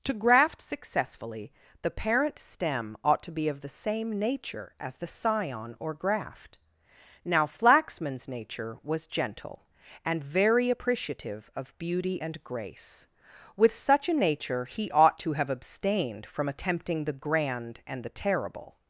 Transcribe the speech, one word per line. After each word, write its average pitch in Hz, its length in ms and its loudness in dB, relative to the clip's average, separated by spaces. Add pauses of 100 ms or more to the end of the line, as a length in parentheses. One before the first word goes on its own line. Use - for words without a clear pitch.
To 269 100 0
graft 247 460 4
successfully, 113 920 -6 (300)
the 170 80 0
parent 247 480 0
stem 120 640 -4
ought 147 200 4
to - 80 -8
be 156 160 -2
of 139 140 -4
the 147 80 -10
same 220 480 -4
nature 214 640 -4
as 131 180 -8
the 170 100 -8
scion 135 720 -2
or 156 140 -6
graft. - 640 -4 (680)
Now 165 220 4
Flaxman's 214 800 2
nature 113 540 -8
was 156 240 -2
gentle, - 560 -4 (420)
and 165 200 -2
very 214 480 4
appreciative 147 840 -2
of - 260 -8
beauty 180 440 -2
and 156 240 -8
grace. - 640 -8 (480)
With 220 160 8
such - 380 2
a 339 40 4
nature 143 520 2
he - 260 -6
ought 156 280 8
to 160 120 -2
have 143 160 0
abstained 135 800 -2
from 143 240 -4
attempting 165 560 -2
the 151 80 -2
grand 131 720 -2
and 131 180 -8
the 117 60 -6
terrible. - 680 -4 (120)